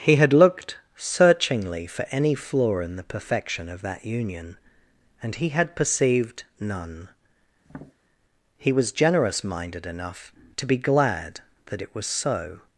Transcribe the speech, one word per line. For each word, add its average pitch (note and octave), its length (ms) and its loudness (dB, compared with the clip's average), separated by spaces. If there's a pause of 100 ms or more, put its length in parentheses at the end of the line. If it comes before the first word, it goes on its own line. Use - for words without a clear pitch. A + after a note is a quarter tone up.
He D3+ 140 6
had C#3+ 180 6
looked F3 440 4 (180)
searchingly A2 880 2
for - 240 -8
any D3 240 0
flaw A#2+ 460 0
in F2 160 -6
the F2+ 80 -10
perfection G2 680 -6
of F2+ 140 -12
that F#2+ 200 -8
union, F#2+ 540 -6 (640)
and A2+ 140 -6
he D#3+ 140 -4
had D#3 260 0
perceived B2 680 0 (160)
none. F2 500 -8 (1500)
He C#3 160 0
was B2+ 180 2
generous D3+ 520 2
minded F2 420 -8
enough F2 480 -12 (240)
to - 80 -8
be B2+ 120 2
glad B2 640 0 (260)
that G2 160 -8
it - 100 -12
was G#2+ 140 -8
so. F2 540 -4 (160)